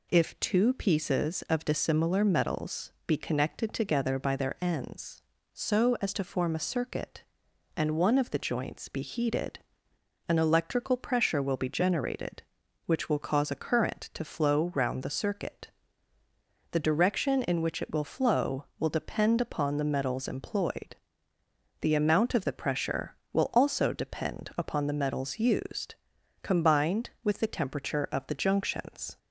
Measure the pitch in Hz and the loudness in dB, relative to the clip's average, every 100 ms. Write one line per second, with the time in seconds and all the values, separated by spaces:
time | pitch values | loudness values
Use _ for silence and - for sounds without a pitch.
0 | _ 175 165 - - 185 226 262 208 156 | _ 2 2 -4 0 4 4 2 2 2
1 | - 131 143 - - 160 - 151 - 156 | 2 0 0 -4 -2 -2 0 0 2 2
2 | 165 190 208 160 120 65 - - - _ | 2 2 4 4 2 -2 -4 -8 -12 _
3 | - 151 - 147 151 - 220 - 208 147 | -2 -2 2 2 2 0 -4 -2 0 2
4 | 135 135 139 135 135 - 180 165 - - | 2 0 0 0 -2 -2 -2 -2 -4 -10
5 | - - _ _ _ - - 208 240 240 | -14 -18 _ _ _ -10 -2 2 2 0
6 | 196 - 185 - 170 160 - 247 247 - | -2 -4 -4 0 0 -2 -2 -4 -4 -6
7 | - - _ _ _ _ _ - 156 156 | -8 -14 _ _ _ _ _ -2 0 2
8 | 185 262 240 - - 123 131 - - 135 | 4 4 2 -4 -2 -4 -4 -10 -8 -8
9 | 139 - 233 - - - _ _ _ _ | -6 -4 -2 -2 -4 -8 _ _ _ _
10 | _ _ - 165 160 165 - 247 - 254 | _ _ 0 2 4 4 2 -4 0 -2
11 | - 247 - 143 139 135 127 - 185 175 | 0 0 0 0 0 0 -2 0 2 2
12 | 117 - - - _ _ _ _ - 165 | 0 -4 -6 -10 _ _ _ _ -2 -2
13 | - 147 - 147 151 139 - 240 151 - | 2 -2 2 0 0 -6 0 2 2 -2
14 | - - 151 - 147 147 175 160 120 127 | -14 -10 -10 0 4 4 2 0 0 -2
15 | 139 - 202 202 - _ - _ _ _ | -4 -4 -4 -4 -8 _ -20 _ _ _
16 | _ _ _ _ _ _ _ 165 156 151 | _ _ _ _ _ _ _ 0 2 4
17 | 180 - - 269 - 170 160 - - 156 | 2 2 0 0 2 0 0 -2 -4 -2
18 | 147 - 262 143 135 135 - _ 156 - | -4 0 2 2 0 -4 -8 _ -2 -2
19 | - - 214 233 240 - 143 147 151 147 | -4 0 2 2 0 -2 -2 0 0 0
20 | 135 127 - 135 - 202 165 - - - | 0 -4 -4 -8 -4 -2 0 -2 -10 -18
21 | _ _ _ _ _ _ _ _ 160 151 | _ _ _ _ _ _ _ _ 0 2
22 | 151 165 226 233 156 - 143 127 - - | 4 4 4 2 0 -2 -4 -2 -2 -4
23 | - _ _ - - 240 277 - 135 - | -6 _ _ 0 2 4 2 2 -2 0
24 | 135 - - - - - - 151 143 147 | -6 -4 -6 -6 -8 -6 -2 -2 -2 0
25 | 139 131 131 - 233 196 - - - - | -2 -2 -6 -2 0 0 -2 -8 -10 -14
26 | _ _ _ _ - 180 160 147 156 208 | _ _ _ _ 0 4 6 4 4 0
27 | 247 _ 208 202 - - 139 139 - 151 | -4 _ -2 0 -4 -2 -2 -2 -2 -2
28 | 139 135 - 139 190 196 - - - - | -2 -4 -4 -2 2 0 0 -6 -10 -12
29 | - - _ | -12 -14 _